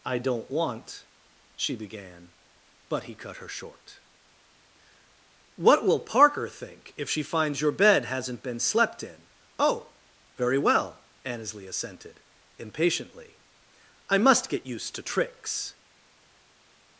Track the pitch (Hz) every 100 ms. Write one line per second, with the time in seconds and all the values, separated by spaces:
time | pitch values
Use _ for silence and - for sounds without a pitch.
0 | 131 127 131 120 - 139 156 117 - -
1 | - _ _ _ _ - 151 117 104 104
2 | 92 87 87 _ _ _ _ _ _ 139
3 | 120 110 107 92 90 - 87 - - -
4 | _ _ _ _ _ _ _ _ - _
5 | _ _ _ _ _ - 175 294 226 151
6 | - 233 285 285 113 - 104 87 - -
7 | 139 156 143 165 151 139 151 147 208 175
8 | 117 131 123 120 127 120 - 220 226 -
9 | 90 85 - _ _ - 196 131 - -
10 | _ _ _ - 123 135 190 233 95 -
11 | _ _ 135 117 107 104 95 - 110 92
12 | 85 - _ _ _ - 107 123 170 -
13 | 123 87 - - _ _ _ _ - _
14 | - 196 240 254 - 131 131 117 - -
15 | - - 165 - - - - - _ _
16 | _ _ _ _ _ _ _ _ _